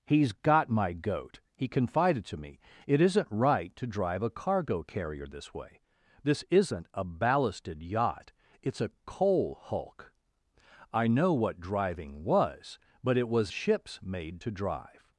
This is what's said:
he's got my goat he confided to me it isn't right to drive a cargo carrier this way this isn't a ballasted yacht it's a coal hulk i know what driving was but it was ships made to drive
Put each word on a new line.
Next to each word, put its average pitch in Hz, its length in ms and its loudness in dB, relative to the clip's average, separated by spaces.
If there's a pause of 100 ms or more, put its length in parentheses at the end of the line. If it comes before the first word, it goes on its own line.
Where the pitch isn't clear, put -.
he's 147 280 4
got 151 340 4
my 104 260 2
goat 85 480 -6 (140)
he 131 120 -4
confided 139 580 2
to - 120 -8
me 71 220 -12 (280)
it 143 140 4
isn't 185 280 4
right 107 460 0
to - 100 -8
drive 92 380 -2
a 117 80 -2
cargo 170 500 -2
carrier 78 460 -6
this 71 260 -14
way - 280 -14 (420)
this 143 260 0
isn't 151 440 2
a 98 100 -4
ballasted 92 800 -2
yacht 104 480 -2 (320)
it's - 180 -4
a 110 100 -2 (140)
coal 156 560 0
hulk - 520 -8 (760)
i 117 160 2
know 147 260 4
what 101 280 0
driving 87 640 -4
was 110 560 0 (240)
but 123 140 2
it 123 120 0
was 113 240 0
ships - 560 -2
made 87 380 -8
to 117 100 -4
drive 90 560 -6 (100)